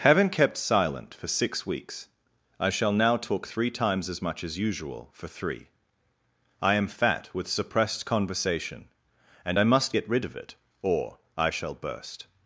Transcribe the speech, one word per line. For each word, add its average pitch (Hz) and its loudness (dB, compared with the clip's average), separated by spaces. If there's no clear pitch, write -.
"Having 180 6
kept - 2
silent 78 0
for - -10
six - -4
weeks, - -8
I 95 2
shall 107 0
now 113 4
talk 104 -4
three 117 -2
times 95 -2
as 87 -8
much 85 -4
as 80 -8
usual 76 -6
for - -14
three. 76 -8
I 98 2
am 104 2
fat - 0
with 92 -4
suppressed - 0
conversation, 92 -2
and 90 2
I 104 6
must 131 4
get - 0
rid 117 2
of 76 -8
it, - -12
or 76 0
I 80 2
shall 80 -6
burst." - -10